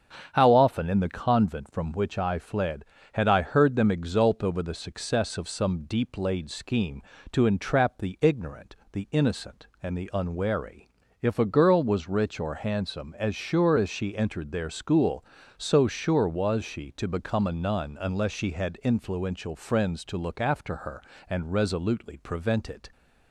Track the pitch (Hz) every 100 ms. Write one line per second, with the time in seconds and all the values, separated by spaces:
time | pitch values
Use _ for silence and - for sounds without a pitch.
0 | _ - - - 131 120 135 - 85 98
1 | 90 - - 120 101 76 73 - 82 85
2 | 101 - 90 87 - 104 90 76 - _
3 | - - 107 98 85 143 147 123 110 87
4 | 82 98 113 107 98 90 85 85 - -
5 | - 120 104 - 85 - 101 87 73 107
6 | 123 - 95 92 78 - - 123 87 69
7 | - - - - 117 98 - 139 123 -
8 | 95 95 160 139 82 73 - - _ 101
9 | 101 151 139 - - - - _ 92 87
10 | 92 98 90 85 101 98 60 - _ _
11 | _ _ 120 - 110 147 175 180 123 101
12 | 82 101 107 - 80 76 107 104 95 -
13 | 73 - 110 98 - 165 175 139 98 -
14 | 101 98 107 90 73 87 80 - - 156
15 | 107 65 _ - - _ - 151 120 -
16 | - 156 95 82 98 110 - - 71 -
17 | 101 90 - 107 98 85 92 104 73 76
18 | 95 95 104 - 104 85 90 85 123 113
19 | - 90 92 90 87 78 - 113 98 82
20 | - 92 85 - 120 151 - 80 - 69
21 | - - - 90 80 101 104 90 92 117
22 | - 73 - 85 98 113 - - - _
23 | _ _ _